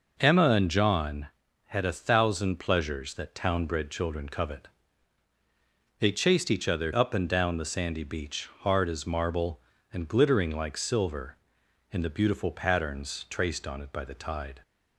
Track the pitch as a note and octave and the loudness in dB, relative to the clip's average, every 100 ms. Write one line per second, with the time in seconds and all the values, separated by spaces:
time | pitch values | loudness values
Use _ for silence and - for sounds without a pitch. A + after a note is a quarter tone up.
0 | _ _ C#3 F3+ D#3+ G#2+ F#2 F#2 G#2+ F2+ | _ _ 6 8 6 6 4 4 4 2
1 | D2+ D2 D2 _ _ _ _ G#2 F2+ E2 | -2 -6 -10 _ _ _ _ -2 -2 -2
2 | - A2+ A2+ F#2+ G2 F2 - F2+ D2 C#2 | 2 4 4 0 -2 -2 2 2 2 -6
3 | C2+ - D#2 - F#2+ E2+ E2 E2 D2 - | -8 -10 -10 -2 0 0 0 -2 -4 -4
4 | E2+ D2+ C#2+ - D#2 C#2+ - _ _ _ | -4 -4 -8 -6 -6 -6 -16 _ _ _
5 | _ _ _ _ _ _ _ _ _ _ | _ _ _ _ _ _ _ _ _ _
6 | G#2+ G2 F3+ F3+ - G2 - E2 D#2+ A#2 | 0 2 2 2 2 -2 0 -2 0 0
7 | B2+ G#2 F2 F2+ F2+ E2+ D#2 - F2 D#2+ | 0 0 0 2 2 0 -4 -4 -4 -4
8 | C#2+ E2 D2 - - - G2+ F#2+ F2 D#2+ | -6 -8 -6 -10 -10 -6 0 2 2 -2
9 | E2+ E2 E2+ E2+ E2+ D#2+ _ _ _ F#2 | -2 -2 0 0 -2 -6 _ _ _ -8
10 | D#2 G#2+ C#3+ A#2+ E2 D#2 D#2 - - A#2 | -2 2 4 4 2 -2 -4 -6 -2 0
11 | F#2 D2 C2 - _ _ _ _ _ F2+ | 0 -4 -10 -16 _ _ _ _ _ -4
12 | E2 D2+ G#2 G2 F2 - F#2 F2+ D#2 C#2 | -4 0 0 2 -4 -2 2 2 0 -6
13 | C#2+ - - - F2+ D2+ D2 C#2 C#2+ D2 | -8 -12 -10 -4 -2 -2 -8 -10 -8 -10
14 | C2+ C2+ - D#2 C#2 C2+ _ _ _ | -10 -10 -8 -8 -8 -14 _ _ _